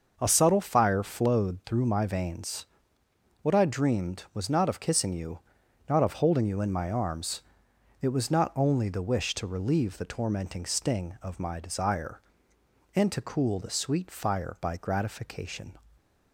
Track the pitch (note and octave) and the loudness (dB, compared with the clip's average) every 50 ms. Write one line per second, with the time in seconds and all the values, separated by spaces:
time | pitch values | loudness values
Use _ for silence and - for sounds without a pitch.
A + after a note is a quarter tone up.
0 | _ _ _ _ A#2+ A2 - - D#3+ E3 F#3+ G3+ - - - B2 A#2 G2+ G2 G2 | _ _ _ _ 0 2 4 6 6 6 4 2 0 4 4 4 6 6 4 2
1 | G2+ - - - A#2+ A#2+ B2 A2+ G2+ F#2 F2+ F#2 _ - A#2 A#2+ B2+ A#2+ G#2 G2+ | 0 -4 -2 0 2 4 4 4 2 0 -2 -6 _ -2 -2 0 2 2 2 2
2 | A2 F#2+ F#2 F#2 F#2 F2 E2 - G2 - - - - _ _ _ _ _ _ _ | 0 0 0 -2 -2 -4 -4 -8 -10 -10 -10 -10 -14 _ _ _ _ _ _ _
3 | _ _ _ _ _ _ _ _ _ D3 F#3 G3+ G3 D#3 A#2 C3 C#3+ C#3+ B2 G2+ | _ _ _ _ _ _ _ _ _ 2 4 4 4 4 2 2 2 2 2 2
4 | F2+ F2 F#2 - - - _ G#2+ G2 - D3 E3 F#3+ - G#2+ - - - D#3+ - | 0 -2 -4 -8 -12 -10 _ -6 -4 0 2 2 2 2 -2 -2 -2 0 0 2
5 | - G2 F2+ E2+ E2 D#2+ E2 - _ _ _ _ _ _ _ _ _ - C#3+ D#3 | 0 0 -2 -4 -6 -8 -10 -12 _ _ _ _ _ _ _ _ _ 0 4 4
6 | C3+ G2+ - - C#3+ E3 E3+ C3+ A2+ G#2 G2 G2 G#2 G2+ F#2+ F2+ F2 F2 G#2 B2 | 4 2 2 2 4 4 4 4 2 2 0 0 0 0 0 0 0 0 -2 -2
7 | A2 E2+ D#2+ D#2+ E2 - - - _ _ _ _ _ _ _ _ _ _ _ _ | -2 -2 -4 -4 -6 -8 -8 -8 _ _ _ _ _ _ _ _ _ _ _ _
8 | - C3 B2+ C3+ A#2+ - D#3+ E3 - - - C3+ C#3 C#3+ C#3+ B2+ A2 G2+ F2+ G2 | -2 0 0 0 0 2 2 2 2 2 0 2 2 4 4 2 2 0 -2 -4
9 | F2+ G2+ B2+ A#2 - - - - - F#2 F#2 F#2 F#2+ A#2+ D#3 E3 B2 G2 - - | 0 0 0 0 0 -2 -4 -4 -4 -4 -4 -2 0 2 2 2 0 -2 -4 -8
10 | F2 - - - A#2 A2+ G#2 G2 F#2+ - - F2+ F2 - - - - D3 B2 G2 | -10 -8 -4 -4 -2 0 0 -2 -2 -4 -6 -8 -6 -4 -4 -2 0 0 -2 0
11 | F2+ E2+ F2+ - - F#2+ F2 - F#2 E2+ E2+ E2+ E2 F2+ - - F#2+ G2+ G2+ E2+ | -4 -6 -10 -10 -10 -10 -8 -6 -6 -6 -6 -8 -8 -8 -4 -2 0 0 0 0
12 | D2+ - - - _ _ _ _ _ _ _ _ _ _ _ _ _ _ _ - | -4 -8 -12 -16 _ _ _ _ _ _ _ _ _ _ _ _ _ _ _ 2
13 | G#3 G3 - - - - - D#3 C#3 A#2 G2+ F#2+ F2+ - - - - - C#3 F3 | 2 2 0 -4 -8 -4 0 0 2 2 0 -2 -4 -4 -4 -4 -2 0 -2 -2
14 | F#3 - - - - G#2+ G2 F#2+ E2+ E2 E2 _ - E2+ E2+ F2 - - F#2+ G2 | -2 -6 -14 -4 0 0 0 0 -2 -6 -8 _ -4 -4 -4 -4 -4 -2 0 0
15 | G2+ G#2+ - - - - - - G2 - - - - G2+ - - - - - _ | -2 -4 -6 -8 -12 -10 -8 -10 -10 -10 -10 -12 -12 -14 -16 -20 -20 -20 -20 _
16 | _ _ _ _ _ _ | _ _ _ _ _ _